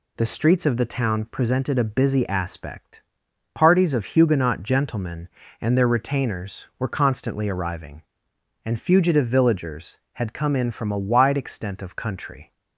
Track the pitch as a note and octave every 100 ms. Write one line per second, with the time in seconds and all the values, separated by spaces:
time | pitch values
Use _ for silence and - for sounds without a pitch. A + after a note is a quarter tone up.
0 | _ - A#2 - D#3 F3 D#3 A#2+ A#2+ -
1 | A#2 A2 G#2+ - A#2 B2+ C3+ B2+ A2 A#2+
2 | C3+ C3+ - F#2+ E2+ - D#2 - _ -
3 | _ _ _ _ _ - D#3+ F3 F3+ C3
4 | - D#3 D#3+ D3 B2+ - G2+ C3 C#3+ G#2+
5 | F2+ E2 F2 _ - _ A2 B2 B2 A#2
6 | - C#3 C3 F2+ F#2+ - - _ C3 -
7 | C#3+ C3 A#2+ E2 G#2+ F2+ F2 E2+ D#2 D2+
8 | _ _ _ _ _ _ A2+ A#2 - F#3
9 | F3 D3+ A#2+ C3 B2+ G2+ E2+ D2+ - -
10 | _ - A#2 - C#3 C3+ B2 - G#2+ G#2
11 | G2 A#2+ C3+ C#3 - - G#2 F#2+ F#2 -
12 | A2+ F#2 - C2 C#2+ _ _